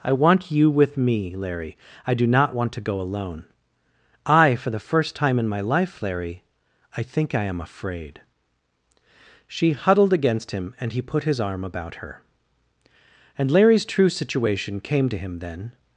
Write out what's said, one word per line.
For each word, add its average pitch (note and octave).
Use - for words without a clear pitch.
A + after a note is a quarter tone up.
I C3
want E3
you D3+
with C#3+
me, A2
Larry: F2
I B2+
do A#2+
not B2+
want A#2+
to A#2
go G2+
alone; F#2
I D3+
for B2
the A2
first -
time C3
in A2+
my G2+
life, D3+
Larry F2+
I A#2+
think D#3
I A2
am F#2
afraid!" E2+
She -
huddled F#3+
against B2+
him F#2
and A2+
he B2
put D3
his D3
arm F#2+
about E2+
her. -
And C3+
Larry's G#3+
true F#3+
situation G#2+
came C3+
to G#2+
him, F2+
then. F2